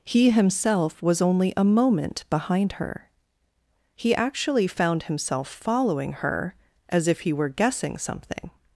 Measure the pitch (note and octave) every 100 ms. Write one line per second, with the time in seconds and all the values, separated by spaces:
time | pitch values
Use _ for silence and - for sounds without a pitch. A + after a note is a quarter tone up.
0 | - A#3+ B3 A3+ F#3+ - A3 G3+ D#3 -
1 | E3+ F3 F3+ F#3 F#3 - G3+ G#3+ C4 F3+
2 | D3 - - D3+ - F3+ G3 - - -
3 | _ _ _ _ _ _ _ _ _ _
4 | A#3 - B3 - - C4+ F#3 - E3+ E3
5 | - D3 - C3 C#3 - - A#3+ B3+ C#3+
6 | C#3 C#3+ C#3+ E2+ F3 _ _ _ - F3
7 | E3 E3 - D3 D3 C3+ A3+ - D3 -
8 | - - - - - _ _